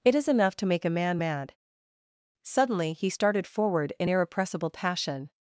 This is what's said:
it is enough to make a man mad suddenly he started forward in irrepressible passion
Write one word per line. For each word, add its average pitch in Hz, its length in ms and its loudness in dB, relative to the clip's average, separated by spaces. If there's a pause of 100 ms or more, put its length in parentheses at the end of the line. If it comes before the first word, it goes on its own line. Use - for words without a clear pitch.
it 247 120 6
is 294 120 2
enough 220 300 4
to - 80 -4
make 175 200 0
a 175 40 2
man 175 320 0
mad 151 360 -4 (880)
suddenly 190 500 0
he 185 180 -2
started 208 360 0
forward 175 520 0
in 175 120 0
irrepressible 180 640 -2
passion 147 600 -6 (200)